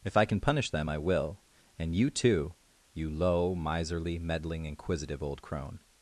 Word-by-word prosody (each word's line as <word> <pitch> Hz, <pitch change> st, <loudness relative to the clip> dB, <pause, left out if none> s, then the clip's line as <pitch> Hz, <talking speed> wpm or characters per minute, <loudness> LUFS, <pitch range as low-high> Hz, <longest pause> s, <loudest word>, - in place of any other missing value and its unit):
If 100 Hz, -, 0 dB
I 105 Hz, -, +9 dB
can 105 Hz, -1 st, +1 dB
punish 140 Hz, -1 st, +3 dB
them 75 Hz, -1 st, -1 dB
I 75 Hz, 0 st, -2 dB
will; 90 Hz, +5 st, 0 dB, 0.4 s
and 80 Hz, 0 st, -3 dB
you 120 Hz, +8 st, +5 dB
too, 120 Hz, -, +3 dB, 0.4 s
you 80 Hz, 0 st, -4 dB
low, 90 Hz, +3 st, +3 dB
miserly, 85 Hz, +1 st, -2 dB
meddling, 80 Hz, -1 st, -3 dB
inquisitive 75 Hz, 0 st, -5 dB
old 70 Hz, -1 st, -5 dB
crone." -, -, -8 dB
85 Hz, 170 wpm, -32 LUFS, 80-95 Hz, 0.4 s, I